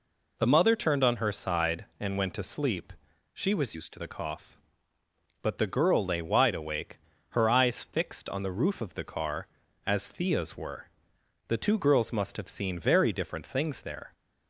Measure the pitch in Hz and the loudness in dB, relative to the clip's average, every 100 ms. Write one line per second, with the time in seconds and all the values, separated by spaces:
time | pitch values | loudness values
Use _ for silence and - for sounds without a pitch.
0 | _ _ _ _ 117 147 196 226 165 143 | _ _ _ _ 4 6 6 2 2 4
1 | 127 113 107 - - 85 82 85 98 _ | 2 2 -2 -2 -2 0 0 -2 -8 _
2 | 104 98 95 - 92 - 143 92 - - | -4 0 -2 -2 -6 -2 -2 -2 -8 -20
3 | _ _ _ - 190 202 135 80 - - | _ _ _ -4 -2 0 -2 -4 -10 -10
4 | 85 - 78 76 - - _ _ _ _ | -10 -6 -6 -6 -12 -20 _ _ _ _
5 | _ _ _ _ 110 - 104 120 175 147 | _ _ _ _ -4 0 0 2 4 4
6 | 92 85 82 110 127 90 78 78 78 - | 2 -2 2 4 4 2 -4 -4 -6 -14
7 | _ _ _ 120 110 127 127 - - 156 | _ _ _ 0 4 4 2 0 -4 -4
8 | 175 - - 98 98 92 165 - 101 - | -4 -8 -6 -6 -4 0 -2 -2 -8 -6
9 | 80 - 78 76 - _ _ _ - 101 | -6 -4 -2 -4 -8 _ _ _ -2 0
10 | - - 185 120 80 - 78 67 - _ | -2 -4 0 0 -2 -6 -8 -10 -14 _
11 | _ _ _ _ - 113 - 214 143 135 | _ _ _ _ -4 -2 2 2 4 4
12 | 113 110 98 - 95 - 98 87 123 175 | 4 -2 -2 -4 -6 -4 -2 0 2 4
13 | 143 98 90 85 - 127 156 131 - 71 | 4 0 -4 -6 -4 -4 -2 -4 -8 -10
14 | - _ _ _ | -14 _ _ _